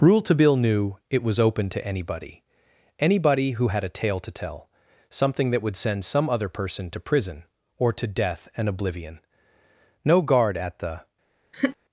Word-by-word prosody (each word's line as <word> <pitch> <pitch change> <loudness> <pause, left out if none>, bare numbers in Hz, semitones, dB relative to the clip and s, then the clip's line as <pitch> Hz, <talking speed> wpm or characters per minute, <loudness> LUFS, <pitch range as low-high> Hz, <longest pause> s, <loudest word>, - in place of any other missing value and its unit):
Rouletabille 160 -5 +7
knew 105 -5 +1
it 130 -2 +2
was 115 -1 0
open 110 -3 +3
to 95 - -6
anybody 95 -3 -7 0.5
anybody 150 -6 +3
who 120 0 0
had 105 0 -2
a 95 - -4
tale 100 +1 -2
to - - -10
tell, - - -10 0.4
something 135 -1 +1
that 120 -1 +1
would 110 -2 -4
send 100 -1 0
some 145 +7 +3
other 110 -5 -1
person 95 -1 -5
to - - -7
prison 95 - -1 0.3
or 120 -2 +2
to 115 - -5
death 100 -5 -3
and 110 -2 -1
oblivion. 90 -5 -6 0.8
No 170 +5 +6
guard 125 - +3
at 90 +1 -7
the 80 -2 -9
110 Hz, 160 wpm, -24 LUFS, 95-135 Hz, 0.8 s, Rouletabille